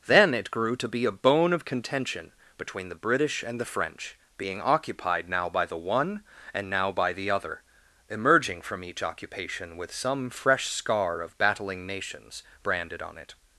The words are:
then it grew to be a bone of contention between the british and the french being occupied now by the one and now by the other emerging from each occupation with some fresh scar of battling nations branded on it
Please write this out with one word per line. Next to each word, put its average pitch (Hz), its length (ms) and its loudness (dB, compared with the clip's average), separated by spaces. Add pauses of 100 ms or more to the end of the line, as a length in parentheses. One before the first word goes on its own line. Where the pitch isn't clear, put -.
then 165 280 10
it 107 180 -2
grew 113 260 0
to 123 100 -4
be 120 180 0
a 113 60 4
bone 156 420 6
of 165 120 -2
contention 123 680 -4 (260)
between 92 320 -8
the 82 60 -8
british 131 480 0
and 117 160 -6
the 120 60 -4
french - 520 -6 (200)
being 95 240 -6
occupied 87 640 0
now 90 220 0
by 87 160 2
the 85 120 -6
one 135 460 -2 (300)
and 98 160 -4
now 98 220 0
by 90 220 0
the 98 160 -4
other 98 320 -2 (460)
emerging 110 540 2
from 92 220 -8
each 90 180 -10
occupation 85 760 -8
with 87 160 -10
some 131 380 -4
fresh - 380 2
scar 90 540 0
of - 160 -10
battling 98 480 0
nations 92 580 -12 (200)
branded 87 380 -2
on 82 160 -10
it - 160 -18 (240)